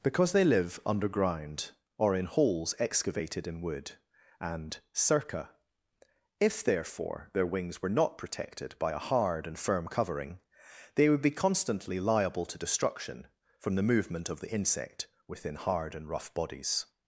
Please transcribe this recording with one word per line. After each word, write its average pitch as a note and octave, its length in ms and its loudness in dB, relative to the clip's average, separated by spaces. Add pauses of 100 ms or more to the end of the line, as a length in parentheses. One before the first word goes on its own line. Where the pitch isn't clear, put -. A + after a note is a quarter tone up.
Because F3 280 4
they G3 140 6
live F#2+ 380 4
underground, F#2+ 880 0 (260)
or G#2 160 4
in F#2 100 0
holes F2+ 540 2
excavated E2+ 680 -2
in E2 140 -6
wood, D2+ 360 -6 (420)
and D#2+ 400 -6 (120)
circa. - 600 0 (880)
If, G#3+ 240 2
therefore, - 720 -2
their F#2+ 120 4
wings F2 380 -4
were F#2 60 0
not C3 280 2
protected - 600 -8
by D#2+ 140 0
a D2 120 -6
hard F2+ 400 0
and E2 140 -8
firm F2 280 0
covering, E2 520 -2 (560)
they D3 120 8
would D3+ 140 4
be C#3+ 80 4
constantly B2 720 0
liable F#2+ 480 2
to - 100 -10
destruction - 680 -2 (320)
from G2 160 0
the G2 80 2
movement G2+ 440 2
of D#2+ 120 -4
the - 100 -10
insect - 560 -2 (220)
within - 280 -8
hard D#2+ 420 -2
and D#2 120 -10
rough - 260 -6
bodies. C#2 520 -4 (240)